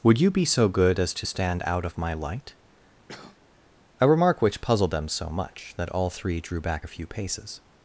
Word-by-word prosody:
Would 115 0 +7
you 190 +4 +5
be 185 -2 +1
so 120 -7 +5
good 95 -1 +3
as 90 -3 +1
to - - -4
stand 90 -2 -1
out 90 +1 -1
of 85 -1 -7
my 85 -1 -3
light?" 80 - -8 1.4
a 130 - +6
remark 170 +1 +5
which 105 0 +2
puzzled 100 -8 +2
them 75 -1 -4
so - - -2
much - - -8
that 85 0 -4
all 90 +1 -2
three 90 -2 -5
drew 85 -2 -7
back - - -5
a - - -13
few 80 - -11
paces. 105 +1 -6
90 Hz, 205 wpm, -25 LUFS, 85-115 Hz, 1.4 s, Would